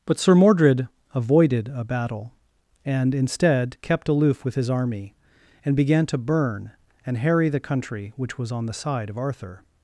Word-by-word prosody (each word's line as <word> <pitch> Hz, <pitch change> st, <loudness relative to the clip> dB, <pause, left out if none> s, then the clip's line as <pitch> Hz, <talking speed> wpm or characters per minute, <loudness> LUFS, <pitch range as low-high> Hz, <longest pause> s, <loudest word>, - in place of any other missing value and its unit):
But 160 Hz, -, -1 dB
Sir 185 Hz, -, +6 dB
Mordred 160 Hz, -10 st, +6 dB, 0.3 s
avoided 130 Hz, -2 st, +3 dB
a 120 Hz, -, -6 dB
battle, 120 Hz, -1 st, -6 dB, 0.5 s
and, 130 Hz, -1 st, 0 dB
instead, 130 Hz, -1 st, 0 dB
kept 165 Hz, -2 st, -2 dB
aloof 145 Hz, -2 st, +2 dB
with 130 Hz, -3 st, -5 dB
his 130 Hz, -2 st, -2 dB
army, 120 Hz, -6 st, -4 dB, 0.5 s
and 140 Hz, -1 st, 0 dB
began 155 Hz, +3 st, +3 dB
to 145 Hz, -, -3 dB
burn 120 Hz, -6 st, -2 dB, 0.3 s
and 125 Hz, -1 st, -4 dB
harry 165 Hz, +4 st, +2 dB
the 145 Hz, -1 st, -2 dB
country 115 Hz, -7 st, -6 dB
which 130 Hz, 0 st, -8 dB
was 125 Hz, -1 st, -6 dB
on 115 Hz, -1 st, -5 dB
the 110 Hz, -, -7 dB
side 125 Hz, -7 st, -5 dB
of 105 Hz, -, -12 dB
Arthur. 105 Hz, -9 st, -8 dB
130 Hz, 170 wpm, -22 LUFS, 120-150 Hz, 0.5 s, Sir